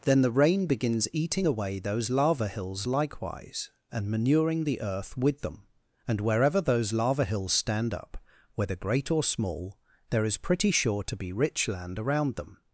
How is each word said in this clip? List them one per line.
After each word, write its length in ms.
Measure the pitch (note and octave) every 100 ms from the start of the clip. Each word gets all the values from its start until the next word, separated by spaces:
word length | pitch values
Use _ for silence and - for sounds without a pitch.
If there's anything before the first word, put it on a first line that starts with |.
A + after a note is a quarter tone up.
Then 180 | - C3+
the 100 | B2+
rain 340 | A#2+ D3+ G3
begins 420 | F3+ B2 A#2+ A#2 -
eating 340 | D3+ D3+ -
away 340 | F#3 A2 G2 G2
those 300 | G2+ G#2+ G#2+
lava 380 | C3 D3 D3+ G#2
hills 400 | G#2+ F#2 F#2+
likewise, 880 | A2+ C3 D3+ - E2+ - F#2+ - - _ _
and 200 | A#2+ G2+
manuring 520 | A2 A#2+ D#3 D#3+ D#3+
the 180 | D#3 B2
earth 360 | G#2+ F#2+ G2 -
with 240 | C3+ C#3
them; 260 | E2+ D2 - _ _ _ -
and 140 | G#2
wherever 400 | G#2+ A2 C#3 F#3+
those 320 | D3 A#2+ G#2
lava 320 | A2+ A#2+ C#3
hills 280 | G2 G#2+ F#2+
stand 400 | - - G#2+ A#2
up, 240 | F#2 - - - _ _
whether 200 | - G2
great 360 | F#2 F#2+ C3 -
or 120 | D#3+
small, 560 | - - G2 D#2 F#2 - _ _ _
there 160 | A#2
is 120 | A2 -
pretty 340 | - F3+ G#3
sure 320 | - A#2+ G2+
to 120 | - G2
be 140 | F#2
rich 380 | G2 D3+ - -
land 300 | F#2 F2+ F#2
around 360 | A2+ D3 D3
them. 260 | A2 D2+ F#2 _